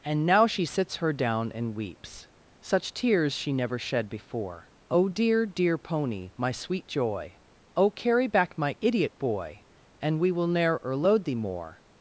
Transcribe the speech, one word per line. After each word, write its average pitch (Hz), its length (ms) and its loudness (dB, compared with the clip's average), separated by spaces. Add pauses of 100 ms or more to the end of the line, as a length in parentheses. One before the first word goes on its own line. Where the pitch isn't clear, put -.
And 151 220 0
now 202 220 6
she 196 180 -2
sits - 320 -2
her 160 160 0
down 113 380 0
and 113 240 -4
weeps; - 500 -10 (360)
Such - 320 -2
tears 175 400 2
she - 200 -4
never 123 260 -2
shed 113 300 -2
before; 101 600 -8 (200)
"Oh 180 200 4
dear, 226 400 2
dear 175 320 0
pony! 117 580 -4
my 123 140 -2
sweet - 360 -6
joy! 104 500 -4 (380)
"Oh 196 140 4
carry 240 380 0
back 185 320 0
my 143 200 0
idiot 214 380 0
boy! 95 480 -4 (340)
"And 156 200 0
we 180 120 2
will 170 180 0
ne'er 170 360 2
o'erload 165 400 2
thee 143 80 -2
more." 92 480 -6 (200)